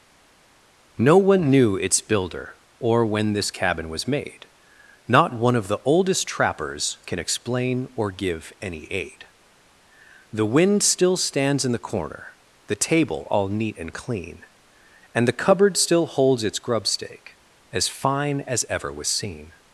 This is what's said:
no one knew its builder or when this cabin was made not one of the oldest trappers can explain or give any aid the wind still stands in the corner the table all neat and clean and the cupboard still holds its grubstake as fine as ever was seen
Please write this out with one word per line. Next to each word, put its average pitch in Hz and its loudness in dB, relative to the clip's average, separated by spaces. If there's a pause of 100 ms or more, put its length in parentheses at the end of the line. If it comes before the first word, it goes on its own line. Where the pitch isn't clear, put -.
(960)
no 143 6
one 190 4
knew 123 6
its 92 -2
builder 92 -4 (240)
or 117 2
when 107 0
this 101 -2
cabin 82 -2
was 80 -8
made - -6 (640)
not 131 4
one 120 2
of 101 -2
the 101 -2
oldest 180 2
trappers 76 -4
can 92 -6
explain 127 -4
or 104 -2
give 92 -6
any 85 -10
aid - -10 (1040)
the 107 0
wind 180 4
still 180 2
stands 139 -2
in 123 0
the 113 -2
corner - -6 (400)
the 104 -4
table 156 0
all 101 2
neat 107 -4
and 82 -10
clean 85 -8 (680)
and 117 2
the 120 -2
cupboard 190 4
still 170 2
holds 131 2
its 95 -4
grubstake - -6 (380)
as 92 -2
fine 139 -2
as 127 -4
ever 85 -4
was 73 -8
seen 80 -8 (200)